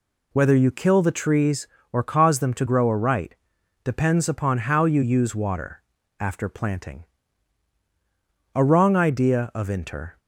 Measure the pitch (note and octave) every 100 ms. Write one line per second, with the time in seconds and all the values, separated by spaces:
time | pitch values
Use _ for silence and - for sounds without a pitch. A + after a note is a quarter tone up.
0 | _ _ _ C3+ C#3 C3+ C3 - F#3 F#3+
1 | E3+ - D3+ D3+ D3 C#3+ - _ _ A#2+
2 | - D3+ D#3+ C#3 C3 A#2+ B2+ B2+ A#2+ G#2+
3 | A#2 A#2+ D#2+ _ _ _ _ _ - -
4 | D#3+ E3+ D#3+ D3 C#3+ B2 A2+ D3+ E3 D3
5 | B2 B2+ A#2+ A2 G2+ F2+ C2+ - _ _
6 | _ _ G2+ - G2 - A2 F#2 - C#2
7 | - _ _ _ _ _ _ _ _ _
8 | _ _ _ _ _ C3+ C3+ E3 G3 F#3+
9 | E3+ B2+ B2+ B2 A#2+ A2+ G2+ G2 E2+ D2
10 | D#2 _